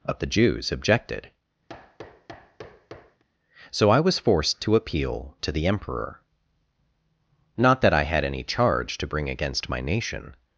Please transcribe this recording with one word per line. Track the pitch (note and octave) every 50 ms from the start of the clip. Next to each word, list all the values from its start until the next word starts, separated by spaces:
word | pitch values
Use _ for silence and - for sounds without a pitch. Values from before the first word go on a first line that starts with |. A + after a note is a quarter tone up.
| _
Of | - - _
the | -
Jews | C#2+ - G#2 A#2 G#2 B1 A1+ - -
objected; | - C2+ C#2 - G#2+ A#2+ - - A#1+ - - - _ _ _ _ _ _ _ _ - - - _ _ _ - - - _ _ - - - - _ _ _ - - - _ _ _ - - - _ _ _ _ _ _ _ _ _ _ - - -
so | - - A2 G2+
I | G#2+ C#3
was | D#3+ F#3 F3 -
forced | _ B2 G2+ D#2 D2+ - - _
to | - A2 G#2+
appeal | A2+ - - - D#2+ C2+ B1+ A1+ A1+ B1+ C2+ - _
to | - -
the | D#2 D#2 D#2
Emperor | F2+ G#2 G2 - - - - - C2+ - - _ _ _ _ _ _ _ _ _ _ _ _ _ _ _ _ _ _ _ _ _ _ _ _ _ _ _
not | - A#2+ B2+ C3 -
that | - F#2+ E2+
I | D2+
had | C#2+ D2 E2+ D2+ C2+
any | C2+ C#2 C2
charge | B1 - - - B2 A2+ D2 A#1+ B1 - - -
to | -
bring | D2+ - D2+ D2 C2+
against | C2 - D2+ C#2 C2 - - -
my | B1 B1
nation. | B1+ D2 F2+ A#2 - - - G#1 - - - _ _ _ _